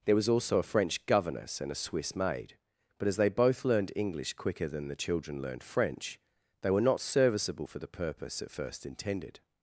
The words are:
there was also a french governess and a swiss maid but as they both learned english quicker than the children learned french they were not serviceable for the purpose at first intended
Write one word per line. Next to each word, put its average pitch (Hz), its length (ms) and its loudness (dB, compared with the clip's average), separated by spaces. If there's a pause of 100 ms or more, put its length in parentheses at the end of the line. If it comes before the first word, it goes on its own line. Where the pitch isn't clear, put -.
there 104 100 6
was 107 140 2
also 117 280 2
a 90 60 4
french 92 440 0
governess 82 560 0
and 71 100 -4
a 71 40 -6
swiss - 400 -6
maid 80 420 -4 (400)
but 104 100 -2
as 98 100 0
they 104 120 6
both 123 360 4
learned 107 300 2
english 87 380 -2
quicker 87 340 -4
than 73 200 -4
the 69 80 -6
children 78 460 -4
learned 65 220 -8
french - 560 -2 (420)
they 98 100 2
were 98 100 6
not 123 180 4
serviceable 104 680 2
for - 120 -12
the 80 80 -8
purpose - 540 -6
at - 100 -10
first - 340 -8
intended 85 540 -6 (240)